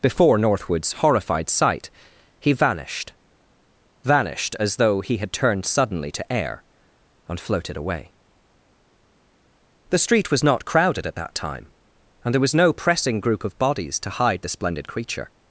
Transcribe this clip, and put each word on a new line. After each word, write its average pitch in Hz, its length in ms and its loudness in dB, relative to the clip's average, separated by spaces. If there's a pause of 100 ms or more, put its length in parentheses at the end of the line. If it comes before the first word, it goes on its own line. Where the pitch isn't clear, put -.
Before 131 380 6
Northwood's 95 540 0
horrified 95 560 0
sight, - 420 0 (480)
he 147 140 2
vanished; 110 600 -2 (920)
vanished 123 560 0
as 104 180 0
though 104 240 4
he 113 160 -2
had 98 140 -6
turned 104 340 0
suddenly 92 460 -2
to - 220 -8
air 73 300 -4 (640)
and 87 120 -6
floated - 380 -4
away. 78 340 -6 (1800)
The 180 80 2
street - 320 2
was 143 120 2
not 143 220 2
crowded 165 400 2
at 82 100 -6
that 85 200 -10
time, 71 380 -8 (520)
and 120 80 0
there 131 80 2
was 135 140 0
no 165 180 6
pressing 139 460 0
group 110 240 0
of 104 160 -6
bodies 131 420 -2
to - 80 -8
hide 110 320 0
the 87 80 -8
splendid 85 380 -4
creature. - 440 -8 (180)